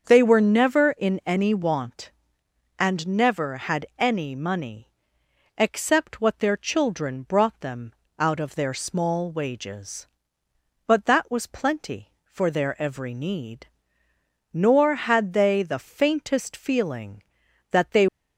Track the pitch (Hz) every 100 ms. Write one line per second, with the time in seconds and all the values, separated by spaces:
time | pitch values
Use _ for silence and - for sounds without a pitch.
0 | - 240 233 226 208 220 254 294 294 -
1 | 196 190 - 185 202 214 170 147 123 -
2 | - _ _ _ _ _ _ _ 190 185
3 | 165 196 247 196 147 131 - 151 - -
4 | 247 214 143 131 165 185 127 110 - _
5 | _ _ _ _ _ - 220 - - 311
6 | - - 220 - 208 202 - 320 269 175
7 | 147 131 131 196 220 _ 135 123 117 _
8 | _ - 156 156 151 - 135 131 - 180
9 | 170 170 175 160 139 123 101 101 101 -
10 | - _ _ _ _ _ _ _ - 226
11 | - 277 - 240 - - 262 302 - 107
12 | - _ _ - 180 151 139 - 147 139
13 | 127 120 160 196 113 120 - _ _ _
14 | _ _ _ _ _ 160 208 269 294 277
15 | 226 226 202 208 202 196 175 135 - -
16 | 285 311 - 262 - - - 254 185 123
17 | 104 104 _ _ _ _ _ 180 175 214
18 | 196 _ _